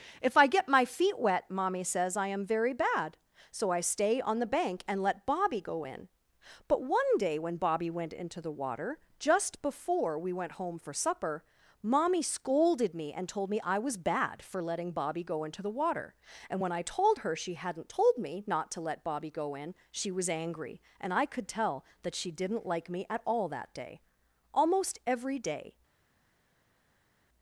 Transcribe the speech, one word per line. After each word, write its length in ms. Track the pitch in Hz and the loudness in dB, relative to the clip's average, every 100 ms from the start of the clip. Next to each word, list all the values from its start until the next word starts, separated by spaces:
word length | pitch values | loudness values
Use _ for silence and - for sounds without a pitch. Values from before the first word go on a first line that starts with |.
| - - | -20 -2
If 160 | 247 302 | 4 8
I 100 | 277 | 8
get 200 | 381 370 | 6 6
my 180 | 269 | 4
feet 340 | 247 - 370 - | 4 2 2 4
wet 260 | 214 180 - | 2 2 0
mommy 340 | 190 185 185 | -2 0 -2
says 340 | 180 185 180 202 | -2 0 0 0
I 100 | 196 | -2
am 180 | 202 | -2
very 280 | 196 220 240 | 0 2 0
bad 440 | 254 392 480 160 - _ _ - | 2 2 2 -2 -8 _ _ -18
so 180 | - 202 | -2 0
I 100 | 175 | 2
stay 400 | 170 - 208 247 | 0 2 2 2
on 180 | 214 226 | 2 0
the 60 | |
bank 380 | 240 294 294 180 - | 0 0 0 -4 -4
and 140 | 208 | 0
let 240 | 196 190 | 0 0
Bobby 340 | - 294 403 233 | 0 2 2 0
go 240 | - 165 | -4 -6
in, 240 | 139 - - _ _ _ - - _ | -6 -10 -14 _ _ _ -20 -20 _
but 160 | 302 | 0
one 340 | 254 403 554 427 | 4 2 4 4
day 200 | 185 151 | 2 0
when 200 | 165 170 | -2 0
Bobby 320 | 175 165 170 | 2 2 0
went 240 | 170 165 | -2 -4
into 260 | - 175 175 | -6 -8 -6
the 120 | 160 | -6
water 480 | 147 135 117 185 311 _ _ | -4 -4 -2 -4 -6 _ _
just 420 | 277 359 - - | 4 4 2 -2
before 560 | 285 - - 359 190 151 | -4 -4 -2 0 2 0
we 140 | 180 | -2
went 220 | 180 170 | -4 -6
home 260 | - 180 170 | -6 -6 -6
for 140 | - | -8
supper 500 | 143 311 359 170 151 _ _ _ _ | -2 -2 0 -2 -4 _ _ _ _
mommy 380 | 208 277 339 359 | 2 4 4 2
scolded 720 | - - - 277 339 277 214 | 0 -4 2 6 6 6 0
me 180 | 165 147 | 0 -6
and 160 | 165 180 | -6 -4
told 220 | 208 190 | -4 -2
me 100 | 208 | -2
I 160 | 175 196 | 0 0
was 180 | 262 214 | 0 -2
bad 460 | 165 214 185 - | 0 2 0 -4
for 180 | - 190 | -8 -6
letting 300 | 165 170 175 | -4 -4 -4
Bobby 320 | 165 143 165 | -2 -2 -2
go 200 | 175 160 | -4 -4
into 200 | 156 156 | -4 -6
the 60 | 196 | -6
water 440 | 226 330 247 - _ - - - | -2 -2 -2 -8 _ -20 -20 -6
and 120 | 190 | -2
when 120 | 185 | -2
I 100 | 175 | -2
told 380 | 175 - 415 415 | -4 2 4 4
her 180 | 185 | -2
she 180 | 160 - | -4 -6
hadn't 360 | 165 180 160 - | -6 -6 -6 -8
told 280 | - 466 440 | 4 4 4
me 260 | 156 175 208 | -4 -6 0
not 240 | 160 - | -2 0
to 100 | - | -6
let 220 | 160 143 | -4 -4
Bobby 260 | 170 151 156 | -4 -4 -6
go 260 | 160 147 | -6 -6
in 200 | 143 151 - _ | -6 -10 -12 _
she 200 | - 202 | -8 -4
was 180 | 185 180 | -2 -2
angry 520 | 160 165 160 123 - _ _ | -2 -4 -6 -10 -12 _ _
and 140 | 185 | -2
I 120 | 180 | 0
could 220 | 285 - 202 | 0 -4 -8
tell 380 | 220 214 135 _ _ | -2 -2 -2 _ _
that 120 | 175 | -8
she 160 | - 185 | -6 -8
didn't 340 | 156 185 226 | -4 -4 -2
like 240 | - 170 175 | -2 -4 -4
me 160 | 175 - | -8 -6
at 120 | 226 | -6
all 240 | - 233 180 | -2 -2 -2
that 240 | 135 - | -6 -8
day. 280 | - 123 - _ _ _ _ _ | -12 -12 -14 _ _ _ _ _
Almost 460 | 277 320 381 359 - | 2 4 2 0 -4
every 340 | - 247 262 269 | -2 -2 -2 -4
day 380 | 175 143 - _ _ _ _ _ _ _ _ _ _ _ _ _ _ _ _ _ | -4 -6 -10 _ _ _ _ _ _ _ _ _ _ _ _ _ _ _ _ _